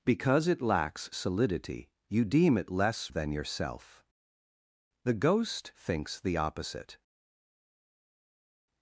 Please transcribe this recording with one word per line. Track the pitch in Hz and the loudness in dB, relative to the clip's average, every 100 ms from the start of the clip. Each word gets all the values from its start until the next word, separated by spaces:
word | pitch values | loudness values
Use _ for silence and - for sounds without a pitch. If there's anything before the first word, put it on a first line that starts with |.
Because | 127 120 131 143 165 | 2 2 2 2 2
it | 170 | 0
lacks | 123 95 78 - - | 2 2 0 -6 -12
solidity | - 101 92 127 85 - 60 - _ _ | -6 -2 2 2 0 -6 -10 -12 _ _
you | 104 | 0
deem | 110 143 175 110 | 2 4 6 4
it | - | 2
less | 92 104 113 - | 0 0 0 -6
than | 80 76 | -4 -2
yourself. | 73 76 - 71 60 - - _ _ _ _ _ _ _ _ _ _ | -4 -6 -6 -6 -6 -16 -20 _ _ _ _ _ _ _ _ _ _
The | 123 | -2
ghost | 110 147 208 226 - - _ | 2 2 2 0 -8 -12 _
thinks | - 82 73 - | -4 -2 -4 -4
the | 98 82 | -2 0
opposite. | 78 80 78 - - - _ _ _ _ _ _ _ _ _ _ _ _ _ _ _ _ _ _ | -2 -4 -10 -10 -14 -20 _ _ _ _ _ _ _ _ _ _ _ _ _ _ _ _ _ _